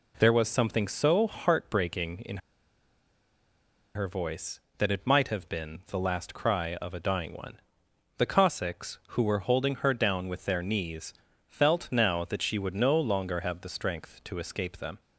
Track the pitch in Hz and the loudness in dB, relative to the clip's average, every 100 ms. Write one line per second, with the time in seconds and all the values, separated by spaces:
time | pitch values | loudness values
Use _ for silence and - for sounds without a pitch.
0 | _ - 113 117 110 - 113 113 101 - | _ 4 6 6 4 2 2 0 -2 0
1 | 147 180 220 - - 165 - 104 87 95 | 2 4 2 0 2 2 2 0 0 -2
2 | 85 87 - 98 _ _ _ _ _ _ | -4 -6 -8 -10 _ _ _ _ _ _
3 | _ _ _ _ _ _ _ _ _ 107 | _ _ _ _ _ _ _ _ _ -4
4 | 98 95 82 80 - - _ _ 101 98 | -2 -2 -2 -4 -10 -14 _ _ 0 0
5 | 123 139 135 104 - 85 78 82 - 95 | 2 2 2 -4 -4 -6 -6 -10 -6 -2
6 | 92 90 - - 117 98 82 87 87 87 | -2 -2 -6 -2 0 0 -2 -6 -8 -4
7 | 95 95 82 87 - - _ _ _ _ | -2 -2 -4 -10 -12 -16 _ _ _ _
8 | _ - 123 - 190 - 87 - - - | _ -2 2 4 4 2 -6 -6 -12 -14
9 | _ - 107 104 - 127 135 135 139 120 | _ 0 2 2 2 2 2 0 0 2
10 | 107 92 92 90 - 90 90 107 85 80 | 2 2 -2 -4 -2 -2 0 -2 -2 -6
11 | - - _ _ _ - 147 175 - 123 | -10 -16 _ _ _ 0 2 2 0 2
12 | 104 87 87 101 - 107 98 92 127 160 | 2 2 -2 -2 -2 -2 -2 0 2 2
13 | 135 98 92 87 90 87 - - 98 82 | 2 0 0 -2 -2 -6 -8 -4 -4 -4
14 | - - - 87 - - 92 - 78 98 | -10 -18 -8 -8 -6 -4 -6 -6 -10 -10
15 | _ | _